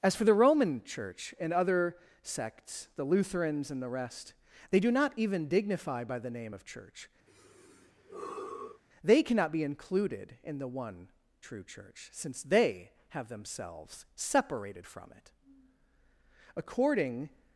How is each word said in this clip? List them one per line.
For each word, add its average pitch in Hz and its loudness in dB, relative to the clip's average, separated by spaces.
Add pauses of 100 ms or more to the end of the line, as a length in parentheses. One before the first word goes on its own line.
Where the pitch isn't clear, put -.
As 190 4
for - 0
the 214 8
Roman 220 6
Church - -8
and 165 0
other 175 4 (280)
sects - -8
(the - -2
Lutherans 160 2
and 131 -6
the 127 -6
rest 127 -6 (360)
they 190 6
do 226 4
not 277 4
even 196 0
dignify 170 0
by 123 -4
the 120 -6
name 117 -8
of 98 -14
church), - -16 (1900)
they 226 8
cannot 190 2
be 156 -2
included 143 -4
in 143 -8
the 135 -6
one 113 -10 (320)
true 104 -12
Church, - -18
since - -10
they 135 2 (180)
have 120 -8
themselves 87 -12
separated 101 -2
from - -18
it. - -20 (1200)
According 160 0 (240)